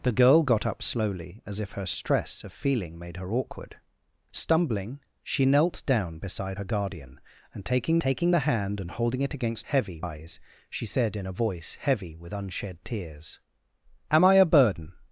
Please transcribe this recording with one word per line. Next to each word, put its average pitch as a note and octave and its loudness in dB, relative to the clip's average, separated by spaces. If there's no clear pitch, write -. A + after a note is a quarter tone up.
The B2+ 2
girl B2+ 6
got B2 2
up - -2
slowly, G2 -2
as G2+ -4
if G#2+ -6
her G2 -4
stress - 0
of G2 -10
feeling F#2+ -2
made E2+ -8
her F#2 -6
awkward. - -4
Stumbling, C3+ 0
she - 0
knelt C#3+ 2
down F#2 0
beside F#2+ -4
her G2+ -6
guardian F#2 -4
and, - -10
taking C#3+ 2
taking C#3+ 2
the C#3+ 2
hand G#2 0
and F2 -6
holding A#2+ 0
it C#3 -2
against A#2 -4
heavy G2 -2
eyes, D#2 -8
she - -4
said A2 0
in G2 -4
a F#2+ -6
voice F#2 -2
heavy F#2+ -2
with E2+ -12
unshed G2 -6
tears: D#2+ -8
"Am D#3+ 6
I F#3+ 8
a F#3+ 8
burden? A2+ 4